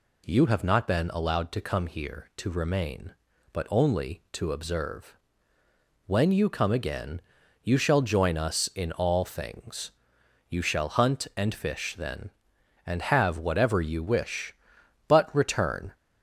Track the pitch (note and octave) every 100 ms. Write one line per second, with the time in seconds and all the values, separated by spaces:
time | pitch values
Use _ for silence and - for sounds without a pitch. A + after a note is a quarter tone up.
0 | _ _ - G#2 B2+ G#2+ F2+ A2 - F2
1 | E2+ E2+ E2 E2+ E2 G#2 - G2 F2 E2
2 | C#2+ - - - G2+ F2 E2 F#2+ D#2 C2
3 | E2+ _ _ _ _ - - G#2 D3+ F2+
4 | C2 E2+ _ - E2 D2 D#2+ E2+ D2 -
5 | - _ _ _ _ _ _ _ _ _
6 | - G2 E3+ F#3+ G#3 - G2+ B2 D#2 C2+
7 | B1 F#2+ _ _ _ _ - C3+ - D3
8 | A#2+ G#2 F#2 D#2 D#2+ - - - E2+ D#2+
9 | F2+ F2 F2+ - B1 - - - - _
10 | _ _ _ _ _ F2 - E2+ D#2 -
11 | B2 C#3 - - G#2 - D#2 C#2+ - -
12 | D2 B1 - _ _ _ _ _ - F2
13 | - C#3+ F#2 E2+ E2 E2 A#2+ G2+ D#2+ D#2+
14 | E2 A#2 - - - _ _ _ _ _
15 | _ D#3 - C#3+ C3+ - E2 G1+ F2 _
16 | _ _